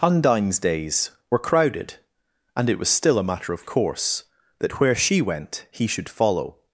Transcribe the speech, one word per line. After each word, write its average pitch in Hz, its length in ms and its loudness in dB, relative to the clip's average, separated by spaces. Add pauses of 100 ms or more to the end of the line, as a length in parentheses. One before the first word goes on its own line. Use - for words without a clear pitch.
Undine's 131 540 2
days 80 540 -2 (180)
were 123 80 2
crowded, 139 600 0 (600)
and 120 140 2
it 95 80 0
was - 100 -2
still 135 300 2
a 95 40 -2
matter 92 300 -4
of - 140 -10
course - 560 -2 (340)
that - 220 -6
where 131 160 4
she 190 260 0
went 80 500 -6
he 113 160 -2
should - 200 -6
follow. 92 520 0 (140)